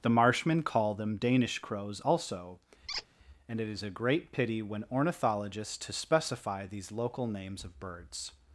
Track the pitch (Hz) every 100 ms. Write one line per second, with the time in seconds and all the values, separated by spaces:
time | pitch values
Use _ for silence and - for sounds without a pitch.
0 | 117 117 120 - 165 160 147 120 107 104
1 | 107 104 123 127 110 - - 104 101 101
2 | 135 127 - 95 90 90 _ - - -
3 | - _ - - - 113 110 101 104 90
4 | 120 156 - - 117 110 104 104 - 127
5 | 160 - 120 104 104 101 107 - - -
6 | - 160 - 127 - 98 92 101 92 107
7 | 120 131 120 101 95 98 92 - 95 87
8 | 87 - - _ _